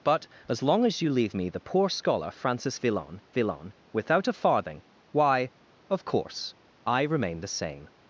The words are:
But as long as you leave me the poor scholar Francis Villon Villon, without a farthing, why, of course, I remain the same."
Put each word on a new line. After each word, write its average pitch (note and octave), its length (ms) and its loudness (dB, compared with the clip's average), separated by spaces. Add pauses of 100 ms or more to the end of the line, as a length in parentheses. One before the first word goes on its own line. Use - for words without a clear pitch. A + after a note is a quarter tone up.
But D3+ 240 2 (220)
as A#2+ 140 0
long F#3 220 4
as A3 160 0
you D#3+ 100 2
leave A#2+ 240 2
me F#2 160 -2
the F2+ 100 -6
poor F#3+ 300 0
scholar F#2+ 420 -2
Francis B2 480 -4
Villon F#2+ 420 -2 (100)
Villon, F#2+ 420 -2 (200)
without D#3 360 2
a A3+ 40 -2
farthing, F#2 500 0 (300)
why, C3+ 380 2 (380)
of F#3+ 160 -2
course, - 500 -4 (320)
I B2 160 2
remain A2 380 -2
the F#2+ 160 -8
same." D2+ 340 -8 (180)